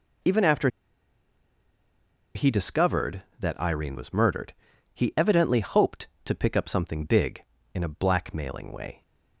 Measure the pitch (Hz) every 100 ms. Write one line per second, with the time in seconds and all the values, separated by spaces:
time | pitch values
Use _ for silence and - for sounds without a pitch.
0 | _ _ 180 196 180 151 135 _ _ _
1 | _ _ _ _ _ _ _ _ _ _
2 | _ _ _ - 139 110 - 151 170 85
3 | 64 92 - _ 92 - 85 78 76 67
4 | - 95 110 - - - _ _ _ -
5 | 123 - 185 175 165 120 - 208 180 -
6 | - _ - 110 117 101 - 95 87 78
7 | 76 113 69 50 _ _ _ 90 85 73
8 | 95 90 - 80 69 - 50 52 50 -
9 | _ _ _ _